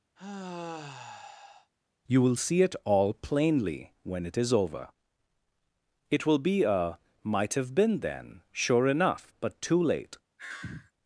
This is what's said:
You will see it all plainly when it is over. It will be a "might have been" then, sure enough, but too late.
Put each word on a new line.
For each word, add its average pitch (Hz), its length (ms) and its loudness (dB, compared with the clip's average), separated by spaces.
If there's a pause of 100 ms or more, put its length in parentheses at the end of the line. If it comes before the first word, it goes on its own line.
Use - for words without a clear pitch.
(2000)
You 127 140 4
will 127 160 4
see 170 260 0
it 185 140 2 (100)
all 101 280 4
plainly 135 800 0 (100)
when 90 220 -6
it 85 120 -6
is 120 160 0
over. 80 360 0 (1200)
It 147 140 0
will 151 140 4
be 185 220 2
a 90 380 0 (240)
"might 104 320 0
have 131 180 -2
been" 202 280 2
then, 65 500 -8
sure 123 360 2
enough, 147 540 0
but - 180 -6
too 175 220 0
late. 98 340 -2 (920)